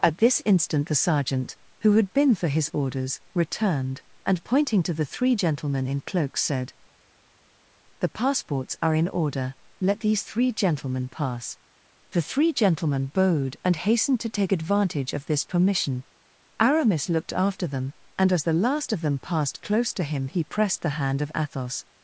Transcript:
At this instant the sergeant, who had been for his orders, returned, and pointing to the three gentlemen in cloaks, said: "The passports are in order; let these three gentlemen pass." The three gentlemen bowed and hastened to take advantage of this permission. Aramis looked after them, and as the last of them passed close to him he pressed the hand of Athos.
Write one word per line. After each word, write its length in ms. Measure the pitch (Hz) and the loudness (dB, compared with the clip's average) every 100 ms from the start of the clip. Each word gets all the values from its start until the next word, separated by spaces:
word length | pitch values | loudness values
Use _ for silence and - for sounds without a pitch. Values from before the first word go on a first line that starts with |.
At 140 | 175 160 | 2 4
this 240 | 240 - - | 2 4 2
instant 400 | 185 - 147 147 | 2 4 0 0
the 80 | |
sergeant, 640 | 151 - 151 139 131 131 - - _ | 0 2 0 2 -2 -4 -10 -20 _
who 120 | 214 | 4
had 180 | 208 196 | 4 2
been 220 | 269 294 | 2 4
for 140 | 208 160 | 4 2
his 240 | 147 151 | 0 0
orders, 480 | 156 135 131 131 - - | -2 -2 -2 -4 -6 -4
returned, 640 | 175 170 - 214 143 131 135 - - | -2 -2 0 0 0 -2 -6 -12 -8
and 180 | - 185 | -2 -2
pointing 380 | - 277 294 208 | 2 2 4 2
to 140 | 170 | 0
the 100 | 160 | -2
three 300 | 147 - 254 | -2 0 0
gentlemen 540 | 226 170 147 147 135 131 | 2 0 0 -2 -2 0
in 120 | 139 | -4
cloaks, 420 | - 185 143 - | -2 -2 -2 -2
said: 320 | - 135 131 _ - _ _ _ _ _ _ _ _ _ _ - | -2 -2 -4 _ -20 _ _ _ _ _ _ _ _ _ _ -6
"The 80 | 175 | -4
passports 680 | - 254 269 - 139 131 - | 0 -2 -2 -4 -6 -4 -4
are 100 | 165 | 0
in 140 | 156 165 | 2 0
order; 480 | - 151 139 131 - - _ | 0 -2 -2 -6 -8 -20 _
let 220 | 190 208 | -2 0
these 220 | 214 214 | 0 -2
three 280 | - 220 254 | -2 -2 0
gentlemen 560 | 220 185 147 131 127 127 | 2 0 0 -2 -2 -4
pass." 500 | - 139 123 - - _ _ _ _ _ | -2 -2 -2 -8 -16 _ _ _ _ _
The 160 | 175 - | -2 -2
three 240 | - 330 | 2 2
gentlemen 560 | 285 202 165 156 139 135 | 4 2 2 0 0 -2
bowed 480 | 190 190 160 135 - | 2 2 2 -2 -2
and 240 | 180 175 202 | -2 0 0
hastened 320 | 226 - 254 | 0 2 0
to 80 | 226 | -2
take 220 | 208 190 | -2 0
advantage 600 | 170 160 202 196 147 127 | 0 0 0 0 -2 -4
of 120 | 151 | -6
this 200 | - 147 | -2 -4
permission. 580 | - 175 185 190 - 127 - _ _ _ _ - | 0 2 2 2 -2 -4 -8 _ _ _ _ -2
Aramis 480 | 254 311 262 165 - | 0 2 2 0 -2
looked 240 | 165 - | -4 -2
after 340 | - 196 - | -2 -2 -2
them, 280 | 160 135 131 - - - | -6 -4 -6 -8 -14 0
and 160 | 190 | 2
as 100 | 180 | 2
the 140 | - | 0
last 360 | 160 226 294 - | 0 0 -2 -4
of 120 | 180 | -2
them 160 | 160 139 | -2 -2
passed 420 | - 165 143 - | -2 -2 -2 -6
close 320 | - 214 240 | -2 -2 0
to 120 | - | -4
him 240 | 147 143 135 | -2 -2 -2
he 160 | 185 | -4
pressed 360 | 156 - 208 - | -4 -2 -2 0
the 160 | 156 | -2
hand 260 | 147 135 139 | 0 -2 0
of 80 | 147 | -2
Athos. 500 | - 151 135 127 - - _ | -2 -4 -4 -6 -8 -14 _